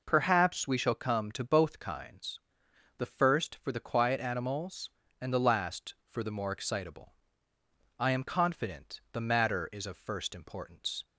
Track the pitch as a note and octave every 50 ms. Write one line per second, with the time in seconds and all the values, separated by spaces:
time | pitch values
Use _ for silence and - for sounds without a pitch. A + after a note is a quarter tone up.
0 | _ - - D3+ - F#3 F#3 F3 F3+ F3 - - - - C3 B2 - C3 A2+ _
1 | - C3 A#2 A2+ G#2+ G#2+ - - B2 - D#3 D#3 D#3+ D#3 - - - - D#2 -
2 | - - - - - - - - _ _ _ _ _ _ _ _ _ _ _ -
3 | B2 - _ _ C#3 C3 C3+ D#3+ - - - - _ C#3 A#2+ A#2 _ - - A#2+
4 | A#2+ B2 C3 - B2 B2 B2 B2 B2 B2+ C3+ D3 E3+ F#3 - - - - _ _
5 | _ _ _ _ C3 C3 B2+ B2+ B2 B2 A#2 G#2 F#2 F2 - - _ - - _
6 | _ _ - A#2+ A2 G#2+ G#2+ G#2 G2 G2 G2 - - - A2+ G2+ F2+ E2+ D2+ -
7 | - - _ _ _ _ _ _ _ _ _ _ _ _ _ _ _ _ _ -
8 | B2 C3 C3 C3 C3 - - F3+ F3 F3 E3+ - - G2 E2+ C#2 - _ - -
9 | _ _ - A#2+ A#2 A2+ A#2 A#2 A2+ A2 G#2 F2+ E2 D#2+ - G2+ F#2+ G2 F#2+ _
10 | _ - G#2 F#2 - - - F2+ E2 - - F#2+ - - F2 - - - - -
11 | - _ _